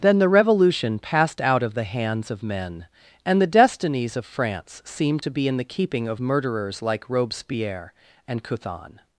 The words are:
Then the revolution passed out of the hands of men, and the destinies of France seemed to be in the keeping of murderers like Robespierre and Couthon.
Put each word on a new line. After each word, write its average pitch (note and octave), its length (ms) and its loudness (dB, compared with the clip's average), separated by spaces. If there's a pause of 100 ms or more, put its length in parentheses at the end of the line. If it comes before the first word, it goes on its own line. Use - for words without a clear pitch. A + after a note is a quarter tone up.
Then G3+ 160 6
the F#3+ 120 6
revolution F#3 680 4
passed D#3+ 420 0
out C3 220 2
of A2 140 -6
the A#2 80 -4
hands A2 480 -6
of G#2+ 120 -8
men, F#2 440 -8 (400)
and F#3+ 140 4
the F#3+ 60 6
destinies D#3+ 720 4
of A#2+ 80 -4
France - 640 -6
seemed D3+ 380 -2
to D3+ 100 -6
be C3+ 160 -2
in C3 100 0
the B2 80 -4
keeping C3 420 -4
of A2+ 140 -6
murderers B2 640 -4
like A2 260 -4
Robespierre A2 840 -4 (340)
and A#2 160 -6
Couthon. F2 560 -10 (200)